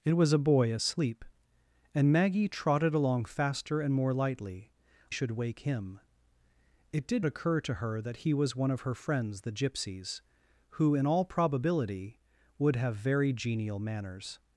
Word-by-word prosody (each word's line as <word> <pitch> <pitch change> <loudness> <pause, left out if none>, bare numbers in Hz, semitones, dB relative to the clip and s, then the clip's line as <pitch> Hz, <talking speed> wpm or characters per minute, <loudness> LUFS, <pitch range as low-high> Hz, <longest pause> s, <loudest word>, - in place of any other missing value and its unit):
It 155 - +3
was 165 -3 +5
a 155 - +7
boy 135 -6 +5
asleep, 115 +1 -1 0.7
and 145 0 +5
Maggie 195 +6 +4
trotted 155 -1 +2
along 130 -6 +2
faster 145 +3 -2
and 140 -2 0
more 130 -1 +2
lightly, 110 -7 -4 0.4
should 130 -4 -3
wake 115 -1 -5
him; 100 -9 -5 0.9
it 155 -3 -3
did 245 -7 0
occur 160 +2 0
to 135 - -4
her 110 -1 -4
that 120 0 -8
he 155 +3 0
was 140 -3 +1
one 135 0 +1
of 130 -3 -2
her 130 -2 -3
friends 110 -9 -3
the 115 - -6
gypsies, 100 -6 -4 0.5
who 150 -2 +3
in 140 0 +2
all 175 +5 +3
probability 140 - -1 0.4
would 145 -2 +3
have 120 -3 -1
very 135 +5 +2
genial 110 -3 -3
manners. 105 -3 -8
135 Hz, 160 wpm, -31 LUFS, 115-150 Hz, 0.9 s, a